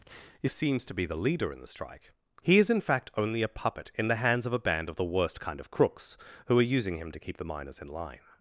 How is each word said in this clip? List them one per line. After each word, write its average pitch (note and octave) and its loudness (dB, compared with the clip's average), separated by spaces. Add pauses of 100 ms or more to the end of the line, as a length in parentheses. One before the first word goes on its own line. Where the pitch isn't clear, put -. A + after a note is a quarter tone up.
(400)
You C3+ 0
seems C#3 0
to - -12
be F2+ 0
the D#2+ -4
leader A2 0
in B1+ -12
the C2 -14
strike, - -12 (300)
he F#3 8
is G#3 6
in A3 4
fact - 0
only A2 0
a A2 0
puppet - -4
in A2 0
the A2+ 2
hands A#2+ 2
of A#2 0
a B2 0
band D#2+ 0
of D#2+ -8
the F#2 0
worst F2 0
kind D2+ -8
of - -14
crooks, - 0 (300)
who A#2+ 4
are A#2+ 6
using A#2+ 0
him D#2+ -8
to D#2 -12
keep - -10
the D#2 -8
miners D2 -8
in C#2+ -12
line." D2+ -8 (200)